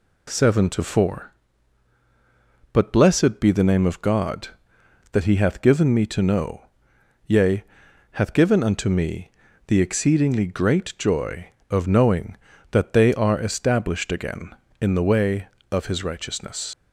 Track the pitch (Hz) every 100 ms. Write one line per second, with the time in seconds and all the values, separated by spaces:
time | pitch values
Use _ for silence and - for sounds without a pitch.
0 | _ _ - - 123 107 95 - 85 -
1 | 92 - - _ _ _ _ _ _ _
2 | _ _ _ _ _ _ _ 117 101 117
3 | 170 - 139 110 107 98 95 95 92 87
4 | 104 107 87 - - _ _ _ _ _
5 | _ 104 90 101 98 - 123 143 151 117
6 | 107 - 95 101 80 - _ _ _ _
7 | _ _ - 107 95 98 _ _ - _
8 | _ - 104 - 175 208 110 101 101 90
9 | 80 80 90 _ _ _ - 101 90 -
10 | 143 151 143 120 95 90 95 165 - -
11 | 107 80 55 85 90 _ _ 98 90 104
12 | 123 87 - - _ - _ 113 - 117
13 | 113 - 107 104 110 - 131 120 107 87
14 | - 87 - - 85 - _ _ 104 92
15 | 90 110 101 98 95 _ _ 95 - 87
16 | 92 80 - - - - - - _